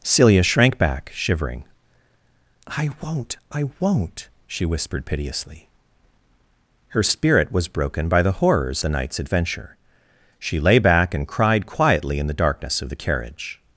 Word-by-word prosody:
Celia 105 - +7
shrank 125 +7 +5
back, 70 -8 -1
shivering. 65 +2 -3 1.0
"I 150 0 -3
won't! 155 -8 -6
I 145 -1 -3
won't!" 185 - -2 0.2
she - - -4
whispered 80 -2 -4
piteously. 75 -2 -7 1.2
Her - - 0
spirit 155 -1 +3
was 90 -3 -1
broken 75 -1 -4
by 90 0 +5
the 95 +2 +1
horrors 70 - +1
the 80 - -2
night's 65 -4 -4
adventure. 85 +3 -4 0.6
She - - -4
lay - - +6
back 85 +1 +4
and 70 - -4
cried 110 -3 +2
quietly 70 +1 +1
in 75 - -3
the 75 - -4
darkness - - -1
of - - -9
the - - -9
carriage. - - -6
90 Hz, 145 wpm, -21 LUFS, 75-120 Hz, 1.2 s, Celia